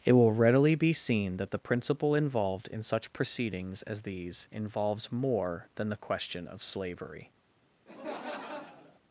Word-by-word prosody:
It 120 Hz, -, +7 dB
will 120 Hz, -3 st, +8 dB
readily 125 Hz, +7 st, +7 dB
be 160 Hz, +1 st, +4 dB
seen 105 Hz, -, +1 dB
that 95 Hz, +1 st, -5 dB
the -, -, -3 dB
principle 145 Hz, +4 st, 0 dB
involved 115 Hz, -11 st, 0 dB
in 110 Hz, -, -7 dB
such 110 Hz, 0 st, -2 dB
proceedings 110 Hz, -7 st, -2 dB
as 105 Hz, -1 st, -8 dB
these 90 Hz, -4 st, -6 dB
involves 105 Hz, +1 st, -3 dB
more 120 Hz, -9 st, -1 dB
than 105 Hz, 0 st, -4 dB
the 105 Hz, -, -4 dB
question 90 Hz, -1 st, -5 dB
of -, -, -12 dB
slavery. 90 Hz, -3 st, -4 dB
110 Hz, 140 wpm, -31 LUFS, 95-125 Hz, -, will